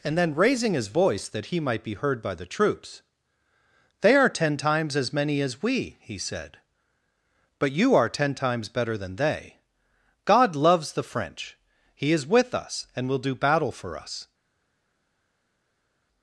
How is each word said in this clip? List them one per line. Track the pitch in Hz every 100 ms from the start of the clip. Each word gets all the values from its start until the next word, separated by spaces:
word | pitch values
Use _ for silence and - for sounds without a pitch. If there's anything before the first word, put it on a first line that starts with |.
And | 147 160
then | 170
raising | 143 214 262 233
his | 156 104
voice | 135 185 101 -
that | 110 -
he | 170
might | 143 113
be | 113
heard | 101 147 127
by | 110
the | 90 90
troops, | - 208 - - - _ _ _ _ _ _ _ _ _ _
"They | 196
are | 277 247
ten | - 156 147
times | 151 156 156
as | 139 123
many | 147 147 143
as | 139 117
we," | 220 262 92 -
he | - 98
said; | - 92 71 - _ _ _ _ _ _ _ _ _ _
"but | 143
you | 143 262
are | 185 113
ten | - 143
times | 135 131 120 104
better | 127 113 110
than | 92 92
they; | 147 98 - _ _ _ _ _ _ _
God | - 220 254
loves | 143 160 180 147
the | -
French; | - 123 80 - - - _ _ _
He | _ 143
is | 160 135
with | 233 240
us, | 101 - - - -
and | 127
will | 135
do | 135 123
battle | 139 160 135
for | - 92 76
us. | - - - _ _ _ _ _ _ _ _ _ _ _ _ _ _ _ _ _ _ _